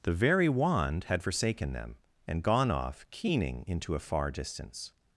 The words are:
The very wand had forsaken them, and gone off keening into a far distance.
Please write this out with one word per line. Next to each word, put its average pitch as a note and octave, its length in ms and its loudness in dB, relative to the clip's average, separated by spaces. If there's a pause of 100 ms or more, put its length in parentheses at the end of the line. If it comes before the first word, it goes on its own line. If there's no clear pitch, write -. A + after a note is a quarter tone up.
The F2 100 2
very D#3 360 4
wand B2 560 2
had F2 180 0
forsaken F#2+ 500 -2
them, A#1 240 -8 (300)
and E2 160 -2
gone A#2 280 4
off C2+ 400 -2
keening D#2+ 560 0
into E2+ 280 -2
a D2 60 -2
far D2 300 -2
distance. - 600 -10 (240)